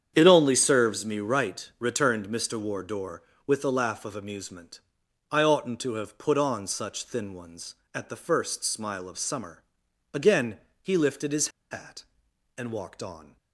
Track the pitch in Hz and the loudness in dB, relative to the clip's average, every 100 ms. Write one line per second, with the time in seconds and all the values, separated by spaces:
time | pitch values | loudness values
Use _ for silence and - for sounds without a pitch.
0 | _ - 170 175 143 127 - 135 117 104 | _ 8 10 10 8 4 4 4 4 0
1 | 107 104 104 135 110 - - _ 120 117 | -6 -6 -2 0 -2 -8 -18 _ -4 2
2 | 139 113 98 113 - 117 104 98 90 104 | 2 2 -4 -6 -4 -4 -4 -6 -6 -6
3 | 92 82 _ _ - 139 143 127 120 - | -8 -12 _ _ -2 0 2 0 -2 -4
4 | 110 104 101 101 - 90 85 - _ _ | -10 -10 -10 -10 -12 -16 -18 -20 _ _
5 | _ _ _ 151 156 143 123 117 131 110 | _ _ _ 2 4 4 0 -6 -4 -4
6 | 101 _ - 143 143 113 98 - 107 - | -8 _ 0 2 2 -2 -6 -6 -6 -8
7 | - 120 101 90 85 85 - - _ 120 | -8 -8 -8 -12 -16 -16 -18 -18 _ -12
8 | 107 120 - 151 101 - - - 107 95 | -10 -14 -2 -2 -2 -6 -6 -6 -6 -8
9 | 92 87 - 139 90 80 _ _ _ _ | -10 -8 -6 -6 -10 -16 _ _ _ _
10 | _ 147 170 180 120 101 _ _ - 185 | _ 2 4 4 0 -8 _ _ -2 2
11 | 143 - 147 151 - _ _ - - - | 2 0 -4 -2 -4 _ _ -16 -14 -20
12 | _ _ _ _ _ - 120 110 87 - | _ _ _ _ _ -12 -8 -8 -10 -10
13 | 104 82 73 _ _ | -12 -12 -20 _ _